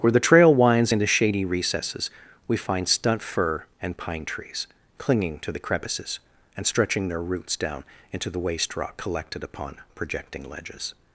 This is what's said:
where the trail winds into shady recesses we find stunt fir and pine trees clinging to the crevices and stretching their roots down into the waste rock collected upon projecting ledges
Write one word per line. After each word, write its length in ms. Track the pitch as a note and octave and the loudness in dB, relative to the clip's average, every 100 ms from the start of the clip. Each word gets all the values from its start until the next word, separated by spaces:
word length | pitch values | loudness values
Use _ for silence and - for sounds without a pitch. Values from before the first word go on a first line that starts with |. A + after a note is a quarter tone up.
where 100 | A#2 | 6
the 80 | A2+ | 4
trail 320 | - E3+ E3+ | 8 10 10
winds 420 | C3+ A#2+ A#2 A#2 | 8 6 6 4
into 160 | A2 G#2 | 2 2
shady 380 | - G#2+ G2+ | 2 2 2
recesses 640 | F#2+ F2+ - E2+ - - - - - _ - | 0 -2 -2 -4 -6 -8 -10 -10 -20 _ -4
we 100 | A2+ | -4
find 300 | - F#2 F2+ | 0 -2 0
stunt 340 | - A#2+ A2 | 0 2 0
fir 440 | - - E2+ D#2 - _ | -2 0 0 -2 -8 _
and 160 | F#2+ F2 | -8 -6
pine 300 | - E2 - | -8 -6 -8
trees 400 | - - - - _ _ _ | -10 -10 -10 -10 _ _ _
clinging 400 | - A#2+ F2+ D2+ | 0 2 0 -4
to 120 | - | -8
the 80 | D#2 | -8
crevices 600 | - F2 - - - - _ _ _ | -4 -4 -2 -8 -8 -12 _ _ _
and 120 | - G2 | -4 -2
stretching 420 | - G#2 A2 F#2+ | 0 0 0 -2
their 120 | E2+ | -4
roots 360 | E2+ F2+ - - | -4 -6 -4 -6
down 300 | D#2+ C#2+ - - _ | -4 -6 -14 -20 _
into 180 | F#2 - | -8 -6
the 100 | F2 | -4
waste 360 | F2 E2+ - - | -2 -2 -4 -4
rock 220 | D2 - | -8 -8
collected 440 | G#2 E2+ D#2 - | -6 -6 -6 -10
upon 340 | - - C#2+ - - - | -10 -10 -10 -12 -20 -10
projecting 540 | D#2 - - C#2+ C2+ | -6 -6 -8 -12 -12
ledges 440 | D2+ - - - - _ | -12 -14 -12 -12 -14 _